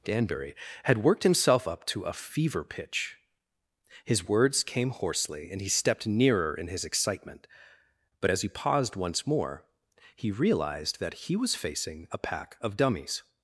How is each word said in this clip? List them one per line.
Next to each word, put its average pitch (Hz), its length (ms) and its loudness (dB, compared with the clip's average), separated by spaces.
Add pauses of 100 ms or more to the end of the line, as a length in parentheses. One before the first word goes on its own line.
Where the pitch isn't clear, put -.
Danbury 80 520 -2 (280)
had 110 200 4
worked 170 200 4
himself 170 440 6
up 85 200 -6
to 101 160 -4
a 87 100 -4
fever 151 500 -2
pitch. - 540 -8 (880)
His 90 240 0
words 120 360 4
came 127 260 -2
hoarsely 78 640 -4
and 95 100 -6
he 98 80 -4
stepped - 380 0
nearer 107 460 4
in 85 140 -6
his 87 180 -6
excitement. - 640 -4 (720)
But 85 120 4
as 95 120 2
he 101 80 -2
paused 139 460 0
once 90 320 -2
more, 80 380 -2 (500)
he 104 160 -4
realized 80 680 -2
that 90 140 -4
he - 220 -4
was 240 200 0
facing 78 560 -8
a - 60 -8
pack - 440 -10
of 101 160 -6
dummies. 107 460 -2 (200)